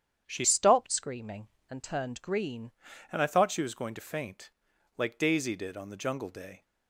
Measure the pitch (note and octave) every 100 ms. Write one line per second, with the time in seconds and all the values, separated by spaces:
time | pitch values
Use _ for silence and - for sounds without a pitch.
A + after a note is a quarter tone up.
0 | _ _ _ - B2+ - G3 B3+ - -
1 | D3 B2 A2 G2+ A2 _ _ C3 - D3+
2 | B2+ A#2+ - G3+ F3+ A#2 A#2 _ - -
3 | - E3 D3 F3+ G3+ - C3+ - A#2 A2+
4 | - D#3 A#2 F#2+ - _ _ _ _ -
5 | A#2+ _ D#3 D#3+ C3 G2 F#2+ F#2+ G2 G2+
6 | C3 C3+ G2 F#2+ F#2 F#2+ _ _